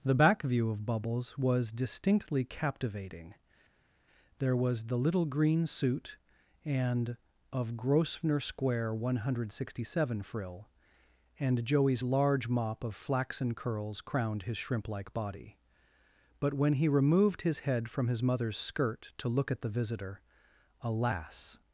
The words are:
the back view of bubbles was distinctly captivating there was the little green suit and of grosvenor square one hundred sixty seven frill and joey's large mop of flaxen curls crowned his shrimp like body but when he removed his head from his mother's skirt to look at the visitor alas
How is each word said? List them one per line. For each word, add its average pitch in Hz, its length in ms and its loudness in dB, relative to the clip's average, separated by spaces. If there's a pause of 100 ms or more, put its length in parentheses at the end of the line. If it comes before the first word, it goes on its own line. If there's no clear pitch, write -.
the 135 120 2
back 160 260 6
view 120 300 2
of 104 160 -4
bubbles 117 500 -4
was 127 340 2
distinctly 131 720 0
captivating 98 920 -6 (1040)
there 131 160 2
was 123 300 0
the 120 120 0
little 165 260 2
green 156 440 2
suit - 480 -2 (500)
and 123 500 0 (360)
of 117 240 -2
grosvenor 147 640 2
square 117 560 -2
one 123 220 0
hundred 117 340 -2
sixty - 360 -6
seven 120 360 -2
frill 92 440 -8 (680)
and 127 260 2
joey's 135 400 4
large 135 460 2
mop 117 380 0
of 107 100 -4
flaxen 127 580 -2
curls 107 460 -4
crowned 110 440 -2
his 113 120 -4
shrimp - 320 -4
like 101 240 -6
body 101 460 -8 (840)
but 143 140 0
when 143 220 4
he 151 120 4
removed 156 540 6
his 165 180 0
head 120 300 -2
from 123 180 0
his 120 160 0
mother's 120 320 0
skirt - 600 -4
to - 100 -6
look 131 240 0
at 120 80 -2
the 117 100 -4
visitor 104 520 -4 (580)
alas 113 800 -4 (140)